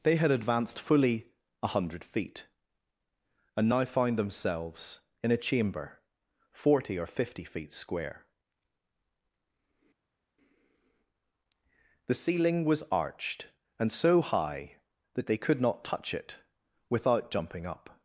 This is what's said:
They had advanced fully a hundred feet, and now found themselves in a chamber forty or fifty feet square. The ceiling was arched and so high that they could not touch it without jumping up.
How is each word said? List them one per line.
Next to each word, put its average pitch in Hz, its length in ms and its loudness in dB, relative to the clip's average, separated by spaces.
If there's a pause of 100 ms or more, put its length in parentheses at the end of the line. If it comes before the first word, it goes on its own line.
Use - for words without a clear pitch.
They 160 120 4
had 156 160 4
advanced 117 500 0
fully 127 460 2 (340)
a - 60 -2
hundred 87 360 -2
feet, - 440 -8 (1080)
and 110 140 2
now 127 160 2
found 123 340 0
themselves 87 840 -4 (200)
in 117 80 0
a 117 80 4
chamber 101 640 -2 (500)
forty 131 480 2
or 85 80 -4
fifty - 380 -6
feet 78 300 -10
square. - 520 -6 (3750)
The 123 80 0
ceiling 170 500 2
was 151 280 2
arched - 560 -4 (320)
and 113 120 0
so 175 300 4
high 73 540 -4 (400)
that 127 100 -4
they 110 120 0
could 147 220 0
not 123 240 0
touch - 300 -6
it - 240 -10 (540)
without 120 400 0
jumping 85 340 -6
up. - 240 -12 (140)